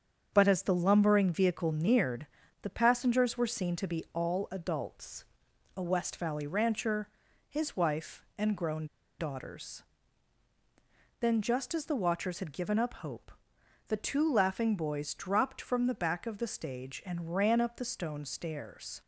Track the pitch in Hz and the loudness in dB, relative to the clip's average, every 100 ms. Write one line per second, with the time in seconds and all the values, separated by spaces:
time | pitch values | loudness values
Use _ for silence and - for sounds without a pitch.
0 | _ _ _ 202 196 185 - 180 175 208 | _ _ _ 4 6 4 2 2 6 6
1 | 208 208 190 165 185 175 165 151 175 247 | 6 6 4 4 2 2 -2 0 2 2
2 | 139 120 - _ - _ 208 - 233 247 | 2 -4 -10 _ -20 _ -10 2 4 4
3 | 254 240 247 - 240 - 175 175 180 165 | 2 4 2 0 -2 0 -2 -2 -2 -4
4 | - 170 170 180 196 185 170 151 107 - | -4 -2 0 -2 -4 -6 -2 -2 -4 -10
5 | - - - _ _ _ _ - 175 180 | -16 -16 -20 _ _ _ _ -8 0 0
6 | - - 165 151 147 190 226 220 226 214 | -2 -6 -4 -4 -2 0 0 0 -2 -2
7 | 208 _ _ _ _ 302 311 - 165 151 | -4 _ _ _ _ -4 -4 0 0 0
8 | - - _ - 214 185 170 156 156 _ | -6 -18 _ -2 -2 0 -2 -2 -6 _
9 | _ _ 156 135 - 117 - - _ _ | _ _ -6 -4 -10 -12 -14 -16 _ _
10 | _ _ _ _ _ _ _ _ _ _ | _ _ _ _ _ _ _ _ _ _
11 | _ _ 233 226 208 247 - 330 - 277 | _ _ 2 2 2 0 0 -4 -2 0
12 | 175 175 190 170 160 - 175 208 240 - | 2 0 -2 -4 -6 -4 0 0 0 -4
13 | 151 117 - - _ _ _ _ _ - | -8 -8 -12 -20 _ _ _ _ _ -4
14 | - 277 311 240 190 - 226 190 156 147 | -2 0 2 4 4 2 0 0 0 -2
15 | 147 - 180 202 262 - - 247 247 226 | -6 -8 0 0 0 -6 -4 0 0 0
16 | 165 175 233 208 - - 147 127 131 - | -2 -2 -6 -6 -6 -6 -8 -6 -8 -10
17 | 185 175 165 180 208 233 240 - 240 - | -6 -6 -2 2 4 4 0 -2 -8 -4
18 | 160 147 143 - 165 156 107 - - - | -6 -4 -8 -6 -6 -6 -8 -12 -14 -14